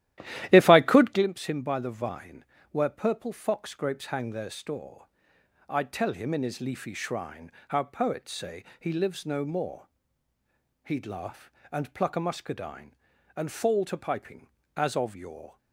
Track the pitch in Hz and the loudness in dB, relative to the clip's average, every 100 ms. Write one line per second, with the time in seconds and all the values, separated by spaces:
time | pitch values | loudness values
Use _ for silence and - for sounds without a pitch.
0 | _ - - - - 185 180 165 - 269 | _ -20 -14 -12 8 10 12 10 10 8
1 | 247 196 196 180 - 151 135 135 123 110 | 8 4 0 -2 -6 -4 -2 -4 -4 -6
2 | 117 78 87 78 _ _ _ 151 147 - | -6 -6 -14 -20 _ _ _ -2 -2 0
3 | 226 220 240 - - 214 - - 143 135 | -2 -2 -8 -4 -2 -2 -6 -4 -4 -4
4 | - 139 117 110 107 - - 143 69 - | -6 -4 -4 -6 -8 -10 -8 -8 -10 -20
5 | - _ _ _ _ _ - 143 135 - | -20 _ _ _ _ _ -4 -4 -4 -2
6 | 226 92 123 160 123 - 127 123 117 95 | -2 -2 -4 -2 -2 -4 -6 -6 -10 -10
7 | - 117 82 78 - - - 143 139 - | -6 -6 -6 -12 -18 -20 -4 -4 -4 -2
8 | 240 - - - 90 85 - - 170 160 | -2 -2 -8 -10 -10 -12 -18 -8 -6 -2
9 | 190 175 151 143 143 175 110 67 - _ | -2 -2 -6 -4 -4 -4 -6 -10 -20 _
10 | _ _ _ _ _ _ _ _ - 143 | _ _ _ _ _ _ _ _ -8 -6
11 | 110 92 90 - - _ - 147 139 - | -6 -10 -10 -14 -20 _ -8 -8 -8 -4
12 | 180 170 170 - - 127 90 67 73 _ | -2 -2 -4 -6 -10 -8 -10 -12 -20 _
13 | _ _ _ - 160 - 226 214 185 175 | _ _ _ -8 -8 0 2 2 0 -4
14 | - 139 - - - _ _ - 147 135 | -4 -6 -6 -20 -20 _ _ -2 0 0
15 | 120 95 87 76 78 _ _ | -4 -6 -14 -14 -18 _ _